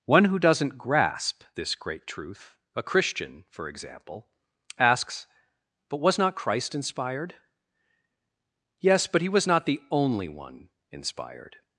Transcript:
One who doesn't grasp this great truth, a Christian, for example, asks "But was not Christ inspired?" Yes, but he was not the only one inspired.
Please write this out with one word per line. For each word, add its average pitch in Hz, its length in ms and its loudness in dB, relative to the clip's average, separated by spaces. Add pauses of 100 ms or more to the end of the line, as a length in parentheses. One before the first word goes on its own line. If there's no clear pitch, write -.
One 165 200 8
who 190 140 2
doesn't 156 400 2
grasp 117 640 0 (100)
this - 220 -6
great - 320 -10
truth, - 480 -12 (200)
a 120 60 -4
Christian, 78 680 -2
for 78 180 -10
example, - 560 -14 (540)
asks - 480 2 (640)
"But 143 100 -6
was 180 180 4
not 190 160 2
Christ 117 400 -4
inspired?" 139 600 -6 (1400)
Yes, 190 260 4
but 170 160 2
he 185 80 -2
was 190 180 2
not 170 200 2
the 143 160 -2 (100)
only 127 380 2
one 69 400 -16 (200)
inspired. 64 680 -12 (200)